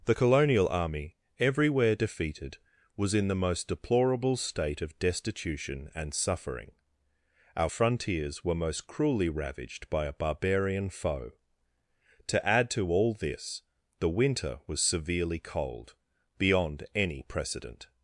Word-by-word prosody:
The 115 - +4
colonial 130 +4 +6
army, 80 -2 -3 0.2
everywhere 135 -3 +4
defeated, 80 -10 -4 0.4
was 100 +1 0
in 105 -2 +3
the 95 -1 0
most 90 -1 0
deplorable 130 +1 +2
state 75 -9 -2
of 80 -1 -7
destitution 85 - -3
and 80 -3 -7
suffering. 60 - -2 0.9
Our 80 0 +3
frontiers 100 -9 0
were 85 -1 +1
most 80 -2 -3
cruelly 130 - +1
ravaged 70 -5 -7
by 75 -1 0
a 70 0 -8
barbarian 95 +5 0
foe. - - -4 1.0
To - - +1
add 120 +1 +5
to 95 -6 0
all 110 +6 +4
this, 105 - -6 0.4
the - - +3
winter 125 +9 +1
was - - 0
severely 85 -1 +1
cold, - - -7 0.4
beyond 90 -6 +3
any 85 -11 0
precedent. - - -6
90 Hz, 125 wpm, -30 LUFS, 80-115 Hz, 1.0 s, colonial